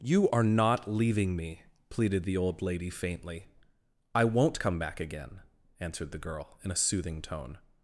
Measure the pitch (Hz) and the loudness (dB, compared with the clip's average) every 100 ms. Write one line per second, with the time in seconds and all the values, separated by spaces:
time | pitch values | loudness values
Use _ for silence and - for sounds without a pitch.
0 | 120 190 196 120 113 110 110 120 - 107 | 4 4 6 6 6 6 4 2 0 0
1 | 117 104 95 87 82 80 - _ _ - | 2 2 2 -2 -4 -10 -18 _ _ 0
2 | 107 95 87 92 90 82 92 87 90 - | 2 2 0 0 0 0 -4 -4 -6 -6
3 | 90 85 85 82 - _ - _ _ _ | -6 -6 -10 -12 -14 _ -20 _ _ _
4 | _ 117 117 117 151 - - 85 80 - | _ 2 4 4 2 2 -2 -2 -4 -6
5 | 82 76 67 95 - _ _ _ 87 - | -8 -8 -12 -16 -20 _ _ _ -10 -8
6 | 78 80 80 78 71 - 98 87 - 98 | -10 -8 -8 -8 -10 -10 -6 -2 0 -2
7 | 82 78 - 78 64 - _ _ | -4 -8 -8 -10 -10 -16 _ _